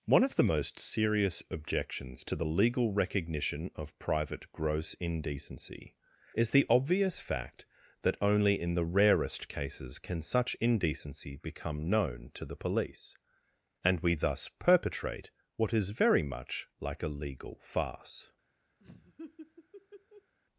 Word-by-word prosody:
One - - +7
of 270 - 0
the - - +5
most 75 -3 +1
serious 105 -4 +2
objections 70 -4 -4
to - - -2
the 85 - -2
legal 115 +8 +3
recognition 85 -4 -1
of 75 -1 -9
private 75 -2 -2
"gross 80 0 -1
indecency" 80 -5 -6 0.4
is 115 0 +4
the 140 +2 +6
obvious 180 +10 +4
fact 65 -1 -6 0.3
that - - +1
only 100 0 +4
in 85 0 -1
the 85 -1 +1
rarest 100 +5 +3
cases 65 -2 -6
can 85 -3 -5
such 125 +8 +2
indecency 80 - -1
become 75 +3 -6
known 75 - 0
to - - -6
the - - -8
police, - - -3 0.7
and 90 -1 +4
we 85 +1 +3
thus 75 - 0
perpetrate - - +2 0.3
what 110 -2 0
is 105 -4 +2
very 105 -5 +4
much 65 -3 -6
like - - -6
a 75 - -2
legal 70 -2 -8
farce. - - -4
85 Hz, 130 wpm, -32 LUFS, 75-105 Hz, 0.7 s, One